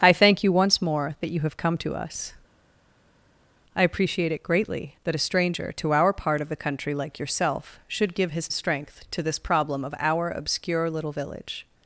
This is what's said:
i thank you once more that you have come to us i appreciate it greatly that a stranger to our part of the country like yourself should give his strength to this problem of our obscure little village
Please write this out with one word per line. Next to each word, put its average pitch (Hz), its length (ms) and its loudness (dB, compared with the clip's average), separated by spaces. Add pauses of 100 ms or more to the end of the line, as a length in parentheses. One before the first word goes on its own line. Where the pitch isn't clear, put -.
i 180 100 10
thank 208 300 6
you 196 80 6
once 190 300 4
more 151 400 -2
that 165 80 -4
you 160 120 -2
have 156 160 -2
come 170 200 0
to 151 160 -4
us - 400 -8 (1400)
i 185 60 4
appreciate 170 500 0
it - 100 -6
greatly 170 520 -2 (100)
that 160 100 -2
a 151 40 -2
stranger 180 580 0
to 151 160 0
our 170 220 4
part 151 260 -2
of 147 80 -4
the 151 80 -4
country 143 380 -4
like 143 240 -6
yourself - 680 -4
should 196 280 -2
give 185 160 0
his 160 200 -6
strength - 600 -4
to 170 100 -4
this 151 160 -2
problem 151 460 0
of 147 160 -8
our 165 280 0
obscure 165 640 -2
little 156 220 -4
village - 540 -8 (180)